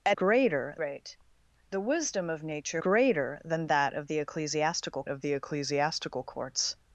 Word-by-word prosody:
At 200 - +5
greater 225 +7 +3
rate, - - -7 0.5
the 195 -1 -2
wisdom 245 - 0
of 160 -1 -5
Nature 155 +1 -4
greater 200 - +3
than 165 0 -2
that 140 -3 +3
of 150 - -5
the 155 -1 -1
Ecclesiastical 155 -2 -1
of 140 - -5
the 145 -1 0
Ecclesiastical 145 -1 -1
Courts. - - -1
160 Hz, 145 wpm, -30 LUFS, 145-195 Hz, 0.5 s, At